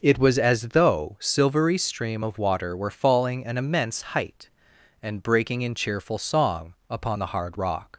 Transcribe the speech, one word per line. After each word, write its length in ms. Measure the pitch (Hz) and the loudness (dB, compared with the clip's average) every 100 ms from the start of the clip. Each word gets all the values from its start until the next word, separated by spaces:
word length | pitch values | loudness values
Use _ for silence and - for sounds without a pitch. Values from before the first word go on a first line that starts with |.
It 160 | 143 127 | 4 6
was 220 | 135 123 | 4 4
as 300 | 120 120 117 | 2 2 2
though 460 | 160 170 85 76 101 | 4 4 2 -4 -6
silvery 580 | - - 139 147 160 185 | -4 2 2 2 0 0
stream 480 | - - 113 110 | -4 -4 -6 -4
of 140 | 110 107 | -6 -2
water 380 | 101 92 87 | 0 0 -2
were 140 | 90 101 | -4 -6
falling 560 | - 135 123 127 127 | 0 4 4 2 -4
an 120 | 135 123 | -6 -4
immense 440 | 139 165 113 - | -2 -2 -2 -6
height, 480 | - 143 98 _ - _ _ _ _ _ | -4 -4 -4 _ -20 _ _ _ _ _
and 180 | 110 104 | -8 -6
breaking 400 | 117 113 110 123 | 2 2 2 -4
in 140 | 123 | -4
cheerful 420 | 117 - 101 - 110 | -4 -4 -4 -4 -6
song 560 | - 156 131 82 82 - _ | -2 0 2 -2 -10 -20 _
upon 300 | 117 120 101 | -6 -4 -4
the 80 | 95 | -4
hard 340 | 98 87 101 | -4 -6 -4
rock. 360 | 92 82 - | -2 -4 -6